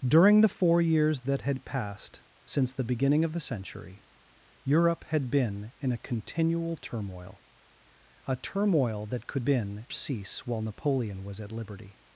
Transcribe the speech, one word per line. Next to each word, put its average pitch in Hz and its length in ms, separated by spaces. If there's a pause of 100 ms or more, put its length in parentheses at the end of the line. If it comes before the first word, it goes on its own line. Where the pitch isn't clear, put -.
During 190 340
the 214 80
four 170 320
years 156 400
that 131 220
had 131 200
passed 104 580 (220)
since 131 300
the 131 100
beginning 135 400
of 160 100
the 165 60
century, 98 640 (600)
Europe 170 460
had 143 200
been 113 500
in 131 120
a 120 80
continual 165 760
turmoil, 98 680 (840)
a 131 120
turmoil 135 680
that 113 200
could 127 220
been 110 460
cease - 580
while 117 140
Napoleon 110 640
was 101 160
at 104 100
liberty. 104 480 (160)